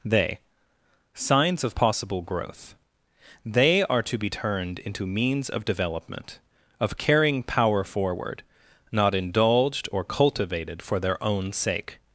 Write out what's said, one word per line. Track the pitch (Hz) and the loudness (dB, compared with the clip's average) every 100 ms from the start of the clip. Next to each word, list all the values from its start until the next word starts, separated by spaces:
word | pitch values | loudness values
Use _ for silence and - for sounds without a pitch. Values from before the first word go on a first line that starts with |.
They | 107 107 82 - _ _ _ _ _ _ _ | 4 2 2 -4 _ _ _ _ _ _ _
signs | - - 139 165 180 | -10 2 4 4 0
of | 120 | -4
possible | - 113 107 98 95 | 2 2 2 -4 -6
growth. | 85 90 - - - - _ _ _ _ - - | -4 -6 -6 -12 -20 -20 _ _ _ _ -20 -14
They | 117 110 143 185 | 0 4 6 4
are | 190 123 | 2 0
to | - 113 | 0 -4
be | 104 | -4
turned | - 110 98 90 90 | -4 -2 -2 -4 -6
into | - 101 95 | -8 -6 -4
means | 101 127 139 131 | -2 0 -2 -4
of | - | -4
development, | 107 92 90 82 - - - - _ _ _ _ | -2 -2 -2 -4 -8 -14 -14 -20 _ _ _ _
of | 107 - | -4 0
carrying | - 151 156 135 | 2 4 4 0
power | - - 113 104 | -2 2 4 2
forward, | 95 101 95 90 - - - _ _ _ _ | 0 -2 -2 -2 -6 -10 -16 _ _ _ _
not | 110 101 | 2 2
indulged | 95 92 98 113 120 139 139 - | 2 0 2 4 4 2 -2 -4
or | 101 | -4
cultivated | - - 143 - 92 87 80 85 | -4 2 2 2 -4 -4 -6 -10
for | - 98 | -4 -2
their | 92 92 | 0 0
own | 110 101 95 | 0 -2 -2
sake. | - 110 90 - - _ | -2 -2 -2 -6 -20 _